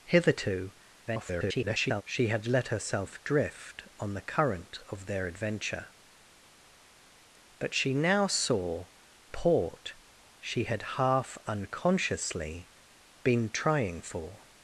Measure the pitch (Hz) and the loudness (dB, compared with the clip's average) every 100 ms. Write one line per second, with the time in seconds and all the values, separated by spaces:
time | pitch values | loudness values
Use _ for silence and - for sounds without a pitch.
0 | - 175 170 135 - 92 95 - - - | 6 6 6 2 0 -2 -4 -12 -20 -12
1 | - 113 - 87 101 131 107 107 - 107 | -6 -4 -2 0 0 0 0 0 0 -2
2 | - - 113 110 110 127 - 104 - 107 | -2 0 2 2 2 0 2 -2 -2 -2
3 | 95 - - 143 101 - - - - - | -4 -8 0 2 2 -4 -16 -16 -18 -6
4 | 104 95 - - 147 90 87 - - 101 | -4 -4 -2 2 2 0 -8 -16 -12 -10
5 | 98 98 92 85 107 107 - 90 - - | -4 -2 -2 -4 -4 -4 -6 -8 -10 -20
6 | - - - - - - - - - - | -20 -20 -20 -20 -20 -20 -20 -20 -20 -20
7 | - - - - - - - - 139 135 | -20 -20 -20 -20 -20 -6 -2 0 0 2
8 | 165 202 196 - - 110 87 85 90 - | 2 4 2 0 2 2 0 -4 -8 -18
9 | - - - - 170 147 85 - - - | -20 -20 -10 0 4 4 2 -4 -14 -14
10 | - - - - - 127 110 107 - - | -20 -20 -20 -14 -4 -2 0 -2 -4 0
11 | 131 131 123 - - 104 95 - 175 185 | 4 4 0 -10 -6 -4 -4 0 2 2
12 | - - - 87 78 82 87 - - - | 2 -2 -2 -4 -4 -8 -14 -20 -20 -20
13 | - - 131 120 110 - 160 151 104 82 | -20 -2 2 4 2 0 2 2 0 -4
14 | - 90 80 101 - - | -6 -8 -8 -14 -20 -20